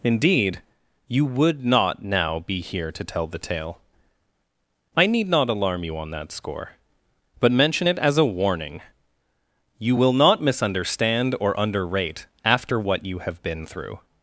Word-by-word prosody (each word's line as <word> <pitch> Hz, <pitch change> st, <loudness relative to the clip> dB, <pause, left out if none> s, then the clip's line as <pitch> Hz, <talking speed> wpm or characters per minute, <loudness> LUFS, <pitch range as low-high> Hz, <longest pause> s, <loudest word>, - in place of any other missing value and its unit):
Indeed, 115 Hz, -, +2 dB, 0.5 s
you 135 Hz, +5 st, +1 dB
would 145 Hz, +2 st, +1 dB
not 125 Hz, -2 st, +2 dB
now 85 Hz, -5 st, -1 dB
be 90 Hz, +2 st, -5 dB
here 85 Hz, -2 st, -6 dB
to -, -, -9 dB
tell 85 Hz, -1 st, -5 dB
the 85 Hz, +1 st, -10 dB
tale. 85 Hz, -2 st, -7 dB, 1.2 s
I 175 Hz, +3 st, +7 dB
need 225 Hz, -2 st, 0 dB
not 150 Hz, -7 st, +3 dB
alarm 95 Hz, -5 st, -1 dB
you 80 Hz, -1 st, -7 dB
on 80 Hz, 0 st, -9 dB
that 80 Hz, -1 st, -9 dB
score, -, -, -9 dB, 0.7 s
but 120 Hz, -, +5 dB
mention 155 Hz, +7 st, +4 dB
it 175 Hz, 0 st, +3 dB
as 145 Hz, +1 st, +2 dB
a 160 Hz, -, +7 dB
warning 90 Hz, -, -2 dB, 1.0 s
you 120 Hz, +3 st, +1 dB
will 125 Hz, +1 st, +4 dB
not 150 Hz, +11 st, +6 dB
misunderstand 115 Hz, -, 0 dB
or 100 Hz, 0 st, 0 dB
underrate 95 Hz, -5 st, -3 dB, 0.2 s
after 125 Hz, 0 st, +3 dB
what 100 Hz, -2 st, -2 dB
you 90 Hz, -2 st, -7 dB
have 85 Hz, +1 st, -8 dB
been 80 Hz, -1 st, -6 dB
through. -, -, -11 dB
105 Hz, 155 wpm, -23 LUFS, 85-130 Hz, 1.2 s, I